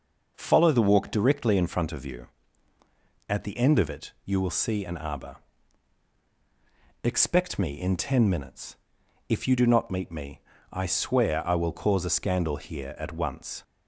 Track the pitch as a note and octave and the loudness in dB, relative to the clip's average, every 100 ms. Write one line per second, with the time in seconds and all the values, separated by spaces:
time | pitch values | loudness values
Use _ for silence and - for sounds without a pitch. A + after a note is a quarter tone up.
0 | _ _ _ - - D3+ E3 B2 G2+ G2+ | _ _ _ -16 2 4 6 4 6 4
1 | - A2 A#2 D3 A#2 G2 F2 - D#2+ D2+ | 4 0 0 2 2 2 2 0 -2 -6
2 | C2+ B1 B1 _ _ _ _ _ _ _ | -8 -12 -14 _ _ _ _ _ _ _
3 | _ _ - G#2 - F#2 B2+ C#3 D#2+ D2 | _ _ -4 -4 -4 0 4 4 2 -2
4 | - _ - F#2+ F#2 - - G#2+ F2+ E2+ | -12 _ -2 0 0 -2 -2 -2 -4 -6
5 | D#2 C#2+ C#2 C2 _ _ _ _ _ _ | -4 -6 -8 -16 _ _ _ _ _ _
6 | _ _ _ _ _ _ _ _ _ _ | _ _ _ _ _ _ _ _ _ _
7 | A#2+ - - F3+ F3+ - D#2+ C#2+ F2+ F#2 | -2 0 2 2 0 -2 -2 -2 -2 -2
8 | - C3 G#2+ E2+ C2+ - - - _ _ | 0 2 2 2 -4 -14 -16 -16 _ _
9 | _ _ _ A2+ - B2 A#2+ A#2 - F#2 | _ _ _ -2 2 4 4 4 2 -6
10 | F#2 E2 C#2+ C#2 _ _ _ F#2 F#2 - | -4 -8 -8 -12 _ _ _ -6 -4 -4
11 | - B2+ G2+ D#2 E2 F2 E2+ - G#2+ G2 | 0 0 2 0 0 0 0 0 0 0
12 | E2+ - G2 F#2 D#2+ D2 - D2+ C2+ - | 0 -2 0 0 0 -4 -6 -8 -8 -8
13 | D#2 E2 D2+ C2 - - _ _ | -8 -4 -4 -6 -12 -14 _ _